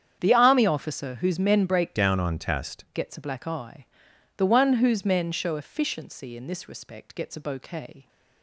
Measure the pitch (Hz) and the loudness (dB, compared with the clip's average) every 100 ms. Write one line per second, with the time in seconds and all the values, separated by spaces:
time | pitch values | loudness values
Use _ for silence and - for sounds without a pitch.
0 | _ _ 180 233 247 269 214 143 - - | _ _ 2 6 6 6 4 2 -4 -6
1 | 139 120 180 165 190 208 185 180 175 - | -8 -2 -2 0 2 2 4 0 0 2
2 | 98 95 87 80 - 73 - - - - | 2 2 0 -2 -2 -4 -4 -14 -10 -8
3 | - - 143 131 170 160 117 - - _ | -8 -8 -8 -6 -6 -6 -8 -16 -20 _
4 | _ _ _ - 190 240 277 247 247 220 | _ _ _ -2 4 4 4 4 4 2
5 | 202 185 170 165 175 151 - - 294 - | 0 0 0 -4 -4 -6 -6 -6 -4 -6
6 | 143 - 127 120 131 180 - 123 - 113 | -12 -14 -12 -10 -8 -10 -10 -16 -14 -16
7 | _ - - 156 147 135 - 165 123 135 | _ -10 -8 -8 -8 -8 -8 -10 -10 -18
8 | _ _ _ _ | _ _ _ _